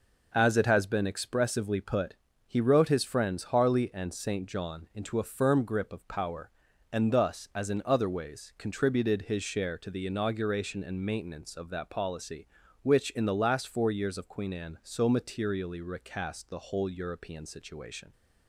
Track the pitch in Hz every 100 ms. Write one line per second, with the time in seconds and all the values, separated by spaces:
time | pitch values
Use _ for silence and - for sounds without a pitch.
0 | _ _ _ 113 117 113 110 107 98 107
1 | 98 - - 123 120 - 104 98 - 104
2 | 87 - _ _ _ 123 117 147 156 135
3 | - 127 104 92 - 123 127 127 120 98
4 | 90 - - 101 95 101 85 80 82 110
5 | 101 117 104 - 131 143 110 107 92 87
6 | _ - 90 82 - _ _ _ _ 113
7 | 110 123 87 - - 101 104 101 - 131
8 | 101 90 76 76 - - 110 - 135 127
9 | 113 104 92 104 - 107 92 82 - 95
10 | 92 98 110 113 107 101 98 101 82 92
11 | 98 110 87 76 - - 85 87 76 -
12 | 95 85 - 80 - _ - _ 127 139
13 | - 120 107 98 110 127 - 123 113 104
14 | 101 92 - - 98 90 82 82 - -
15 | 117 123 - - 104 98 90 87 87 90
16 | - 101 82 - - 87 - 98 98 90
17 | 87 85 - 80 78 - - 76 60 -
18 | - _ _ _